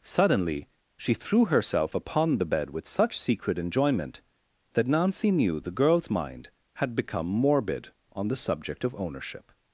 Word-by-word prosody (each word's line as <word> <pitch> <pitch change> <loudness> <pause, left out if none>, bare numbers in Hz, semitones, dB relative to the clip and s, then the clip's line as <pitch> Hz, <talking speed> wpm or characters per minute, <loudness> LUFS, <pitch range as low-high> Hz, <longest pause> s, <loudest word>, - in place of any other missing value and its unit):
Suddenly 80 -6 +2 0.3
she - - +1
threw 225 - +3
herself - - +2
upon 160 0 +1
the 90 -4 -2
bed - - 0
with - - -7
such - - +2
secret - - -1
enjoyment, 85 - 0 0.5
that 115 +1 +2
Nancy 185 - +2
knew 95 - +2
the 90 - -8
girl's 160 - +3
mind 70 - -5 0.2
had 125 -5 -3
become 85 +1 -3
morbid 135 +8 +1 0.2
on 100 +2 -3
the 130 - -1
subject 125 - -3
of 125 - -3
ownership. 80 -9 -8
115 Hz, 155 wpm, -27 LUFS, -, 0.5 s, threw